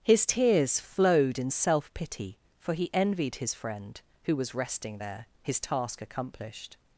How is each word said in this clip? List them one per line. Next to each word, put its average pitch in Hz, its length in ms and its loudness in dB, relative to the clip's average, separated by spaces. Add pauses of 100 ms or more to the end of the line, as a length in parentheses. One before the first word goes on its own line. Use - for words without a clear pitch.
His 220 220 6
tears 214 540 4
flowed 160 580 4
in 131 140 -2
self - 420 0
pity, - 460 -10 (200)
for - 140 -4
he 175 180 -4
envied 185 440 0
his - 180 -6
friend 104 480 -10 (220)
who 165 120 0
was 131 200 -4
resting 120 420 -6
there, 104 320 -10 (140)
his - 180 -4
task 127 420 -4
accomplished. - 800 -10 (180)